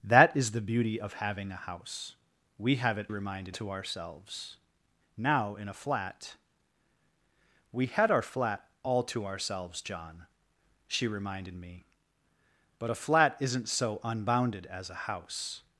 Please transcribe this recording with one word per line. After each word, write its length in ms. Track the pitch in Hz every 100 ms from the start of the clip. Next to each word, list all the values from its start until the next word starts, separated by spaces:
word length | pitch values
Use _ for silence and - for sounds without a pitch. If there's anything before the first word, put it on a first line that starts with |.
"That 320 | 101 120 165
is 160 | 143 117
the 100 | 113
beauty 380 | 101 117 110 110
of 140 | 104
having 380 | - 104 101 98
a 40 |
house. 600 | 90 - 85 - - - - _ _ _ -
We 180 | 113
have 220 | 131 123 107
it 100 | 104
reminded 480 | 104 98 95 95
to 200 | 90 104
ourselves. 880 | 95 95 - 85 73 - - - - _ _ _ _ _ -
Now, 400 | 123 147 104 101
in 120 | 101
a 60 |
flat" 640 | 95 143 127 95 - - - _ _ _ _ _ _ _ _ _ _ _ _ _
"We 140 | 117 131
had 260 | - 220
our 100 | 147
flat 440 | - 131 117 101 _ _
all 200 | 131 123
to 220 | 120 120 101
ourselves, 560 | 95 - 95 87 -
John," 440 | - 90 82 85 85 _ _ _ _ _ _
she 200 | - 120
reminded 480 | 104 101 95 92 90
me; 300 | 87 87 _ _ _ _ _ _ _ _ _ _
"but 120 | 117
a 40 |
flat 420 | 113 - 160 147 -
isn't 280 | 135 127 110
so 320 | - 120 104
unbounded 600 | 117 113 104 123 123 104 87
as 240 | 92 92
a 40 |
house. 680 | 90 - 95 80 - - - _